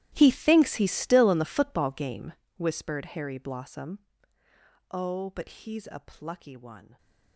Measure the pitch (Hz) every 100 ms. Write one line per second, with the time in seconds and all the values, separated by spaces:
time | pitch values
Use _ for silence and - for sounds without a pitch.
0 | _ - 285 - - 330 285 - 196 -
1 | - 254 220 170 156 - 277 - 135 -
2 | 139 107 - - _ _ 170 - - 147
3 | 143 160 143 131 135 127 135 - 139 202
4 | _ _ _ _ _ _ _ _ _ 185
5 | 180 185 190 190 - - - 220 - 147
6 | - - 156 175 - 127 120 104 101 123
7 | _ _ _